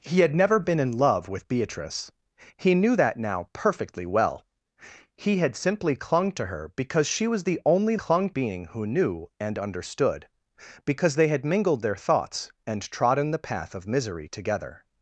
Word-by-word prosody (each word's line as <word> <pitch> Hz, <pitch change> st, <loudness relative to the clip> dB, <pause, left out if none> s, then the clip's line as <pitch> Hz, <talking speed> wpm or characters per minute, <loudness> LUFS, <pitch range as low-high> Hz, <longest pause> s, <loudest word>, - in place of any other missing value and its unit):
He 180 Hz, +6 st, +4 dB
had 165 Hz, -4 st, +5 dB
never 195 Hz, +6 st, +6 dB
been 170 Hz, -5 st, +1 dB
in 130 Hz, -3 st, +1 dB
love 135 Hz, -3 st, +3 dB
with 95 Hz, 0 st, -8 dB
Beatrice. 125 Hz, -1 st, -4 dB, 0.5 s
He 185 Hz, -, +4 dB
knew 215 Hz, +7 st, +5 dB
that 240 Hz, -, +3 dB
now 100 Hz, -6 st, -4 dB
perfectly 90 Hz, -, -2 dB
well. 90 Hz, -, +1 dB, 0.7 s
He 205 Hz, -2 st, +1 dB
had 150 Hz, -7 st, +1 dB
simply 180 Hz, -, 0 dB
clung 170 Hz, +9 st, +1 dB
to -, -, -3 dB
her 80 Hz, -5 st, -9 dB
because 145 Hz, +4 st, +1 dB
she 220 Hz, +10 st, +1 dB
was 225 Hz, -5 st, 0 dB
the 180 Hz, -2 st, -1 dB
only 215 Hz, +5 st, +4 dB
clung 190 Hz, -1 st, +2 dB
being 110 Hz, -, -4 dB
who 105 Hz, +6 st, -7 dB
knew 95 Hz, -, -1 dB
and 105 Hz, 0 st, -4 dB
understood, 95 Hz, -3 st, -2 dB, 0.6 s
because 145 Hz, +2 st, +1 dB
they 160 Hz, -1 st, +5 dB
had 145 Hz, -3 st, 0 dB
mingled 175 Hz, -, +2 dB
their 100 Hz, -, -1 dB
thoughts 100 Hz, -, -1 dB, 0.2 s
and 105 Hz, -3 st, -4 dB
trodden 140 Hz, +9 st, +1 dB
the 160 Hz, -, -2 dB
path -, -, -7 dB
of 95 Hz, +1 st, -11 dB
misery 110 Hz, -, -3 dB
together. -, -, -6 dB
145 Hz, 175 wpm, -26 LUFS, -, 0.7 s, never